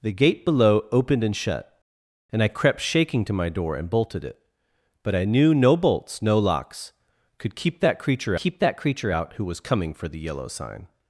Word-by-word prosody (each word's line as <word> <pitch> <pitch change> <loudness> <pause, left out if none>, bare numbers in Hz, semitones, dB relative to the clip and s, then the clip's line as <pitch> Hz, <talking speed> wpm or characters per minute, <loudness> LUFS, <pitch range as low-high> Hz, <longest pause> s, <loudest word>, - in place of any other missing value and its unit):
The 110 - -2
gate 140 - +3
below 110 -11 +4
opened 125 0 +2
and 105 -2 -1
shut, - - -5 0.5
and 110 - 0
I 110 - +5
crept 135 +6 +1
shaking 160 -8 +1
to 105 - -4
my 85 -3 -2
door 80 -1 -4
and 85 - -7
bolted 115 +3 -2
it, - - -12 0.6
but 105 - -3
I 90 -1 0
knew 140 +9 +5
no 135 +2 +6
bolts, 170 - -1
no 110 0 +3
locks, 90 -10 -2 0.5
could - - -7
keep 170 -1 -3
that - - +3
creature 130 -3 -1
keep 180 -1 -3
that - - +2
creature 140 - -2
out 80 -1 -3
who 105 - -6
was 85 -1 -7
coming 85 -3 -2
for 85 - -9
the 80 +1 -12
Yellow 80 -3 -8
Sign. - - -11
110 Hz, 205 wpm, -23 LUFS, 90-140 Hz, 0.6 s, no